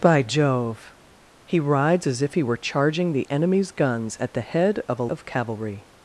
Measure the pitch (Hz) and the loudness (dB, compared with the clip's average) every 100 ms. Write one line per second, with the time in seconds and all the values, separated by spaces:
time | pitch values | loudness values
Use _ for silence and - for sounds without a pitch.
0 | 175 151 113 143 147 127 117 110 - - | 6 4 2 0 2 0 -2 -8 -16 -20
1 | - - - - - 175 143 139 147 175 | -20 -20 -20 -20 -2 -2 2 2 4 2
2 | 156 120 143 185 123 117 - 143 147 156 | 0 -2 -2 0 0 -2 -2 0 2 2
3 | 175 139 - 143 170 190 190 - 143 117 | 0 -2 -2 0 2 2 0 0 0 0
4 | 113 - 123 127 113 160 190 208 - 120 | -6 -6 -4 -4 -4 0 0 0 -4 -4
5 | 120 160 - 131 117 107 110 101 - - | -4 -4 -6 -4 -4 -6 -8 -10 -16 -20